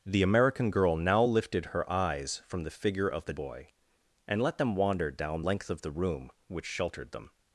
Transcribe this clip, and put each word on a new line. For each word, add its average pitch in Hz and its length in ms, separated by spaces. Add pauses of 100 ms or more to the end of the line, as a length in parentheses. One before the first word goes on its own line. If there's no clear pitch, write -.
The 98 200
American 117 480
girl 90 260
now 95 260
lifted 113 440
her - 260
eyes 80 560
from 87 160
the 80 60
figure 98 400
of 85 160
the 80 80
boy 67 360 (580)
and 107 160
let 147 160
them 120 160
wander 92 340
down 78 360
length 98 240
of 87 120
the 78 100
room 76 400 (160)
which 85 180
sheltered - 460
them. 55 180 (240)